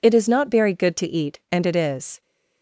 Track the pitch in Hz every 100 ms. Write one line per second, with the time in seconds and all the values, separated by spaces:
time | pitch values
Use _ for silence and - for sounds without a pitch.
0 | 233 226 214 247 277 226 214 180 180 165
1 | 185 165 143 - _ 175 175 170 156 131
2 | - - _ _ _ _